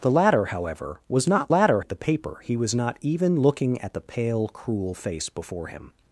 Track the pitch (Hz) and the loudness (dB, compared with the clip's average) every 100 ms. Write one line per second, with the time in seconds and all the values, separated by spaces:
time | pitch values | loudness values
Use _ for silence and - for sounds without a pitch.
0 | 131 147 202 139 95 92 85 78 73 - | 4 4 4 4 0 -4 -6 -6 -10 -12
1 | _ 127 147 208 285 170 208 107 - - | _ 0 4 2 4 4 4 2 0 -6
2 | - 156 151 - - 120 113 120 120 - | -2 -2 -4 -12 -4 -2 0 0 -2 -4
3 | 139 165 180 170 139 139 131 123 98 - | -4 0 2 4 4 4 -2 -2 -4 -8
4 | - - 117 113 107 - - 104 92 90 | -8 -4 -2 0 -2 -6 -4 -2 -4 -6
5 | 104 80 - - 82 90 78 73 67 _ | -6 -6 -8 -10 -10 -10 -10 -14 -18 _
6 | _ | _